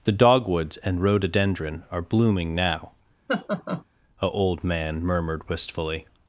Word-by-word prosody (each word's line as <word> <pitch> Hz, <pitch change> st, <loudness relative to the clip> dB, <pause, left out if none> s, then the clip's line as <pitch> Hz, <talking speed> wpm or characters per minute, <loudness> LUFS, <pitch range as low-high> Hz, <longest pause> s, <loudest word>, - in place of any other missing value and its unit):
"The 110 Hz, -, +3 dB
dogwoods 100 Hz, -, +5 dB
and 90 Hz, -3 st, -3 dB
rhododendron 95 Hz, -5 st, +1 dB
are 90 Hz, -1 st, -3 dB
blooming 95 Hz, -3 st, +2 dB
now," 90 Hz, -3 st, 0 dB, 1.3 s
a -, -, +2 dB
old 95 Hz, -6 st, 0 dB
man 80 Hz, -2 st, -2 dB
murmured 85 Hz, -3 st, -2 dB
wistfully. 80 Hz, -1 st, -3 dB
90 Hz, 115 wpm, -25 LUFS, 80-100 Hz, 1.3 s, dogwoods